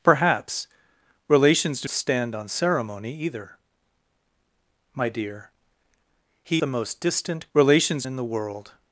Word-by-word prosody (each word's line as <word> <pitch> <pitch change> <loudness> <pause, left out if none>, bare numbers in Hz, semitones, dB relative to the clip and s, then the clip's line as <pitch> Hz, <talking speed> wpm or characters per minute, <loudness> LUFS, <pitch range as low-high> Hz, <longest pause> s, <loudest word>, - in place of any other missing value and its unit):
"Perhaps - - +3 0.6
relations 145 0 +5
do 140 - -6
stand 120 -5 -1
on 105 -1 -9
ceremony 115 - -2
either." 150 - -8 1.4
"My 125 -3 -1
dear! 105 -3 -9 0.9
He 160 -1 0
the 155 - 0
most 120 -6 -5
distant 170 -1 -2
relations 145 -1 +5
in 130 0 -7
the 125 - -5
world. 105 -3 -7
130 Hz, 115 wpm, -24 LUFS, 110-155 Hz, 1.4 s, relations